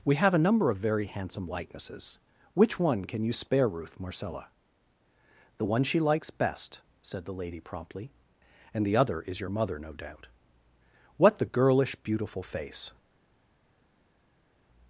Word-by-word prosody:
"We 140 -1 +4
have 195 +5 +5
a 170 - +6
number 200 +6 +5
of 110 - 0
very 110 +1 0
handsome 95 -1 -4
likenesses. - - -7 0.4
Which 210 +2 +5
one 140 - +1
can 110 +4 -5
you 115 - 0
spare 125 +2 +3
Ruth, 85 -4 -11
Marcella?" 95 -1 -4 1.1
"The - - -1
one 115 +6 +2
she 140 +5 +2
likes 155 0 +2
best," - - -3 0.2
said - - -3
the 95 - -8
lady 85 -2 -8
promptly. - - -12 0.6
"And 105 -2 0
the 100 +2 +2
other 80 -7 +3
is 90 +1 -7
your 95 -2 -6
mother, 100 -4 -2
no 80 0 -12
doubt. - - -14 0.9
What - - +7
the - - +1
girlish, 130 +1 +4
beautiful 105 -3 -4
face!" - - -5
110 Hz, 150 wpm, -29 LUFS, 95-135 Hz, 1.1 s, What